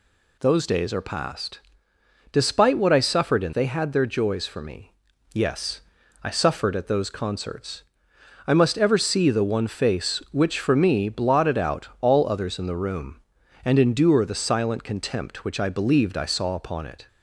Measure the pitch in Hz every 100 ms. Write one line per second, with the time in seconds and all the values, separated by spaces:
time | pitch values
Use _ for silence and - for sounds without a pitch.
0 | _ _ _ _ 131 165 - 90 87 98
1 | - 92 65 - - - _ _ _ _
2 | _ _ _ 143 135 - 226 - 185 143
3 | - 170 160 117 90 98 131 151 156 139
4 | 127 127 107 95 - - 76 65 - _
5 | _ _ _ 113 101 - - - _ _
6 | _ _ - - - - 104 92 - 104
7 | 95 - 107 101 - - - - _ _
8 | _ _ - - - 156 160 - 208 214
9 | - 196 170 110 101 110 110 - 123 92
10 | - - - 139 165 - - 135 185 113
11 | 101 107 120 139 160 120 80 73 - -
12 | 123 139 - 104 90 - 90 87 95 92
13 | 67 - _ _ _ _ 127 135 123 117
14 | 170 139 101 101 - 113 113 113 - 101
15 | - 117 73 - 104 - 98 92 107 151
16 | 104 - 71 - 92 92 - 82 73 -
17 | - _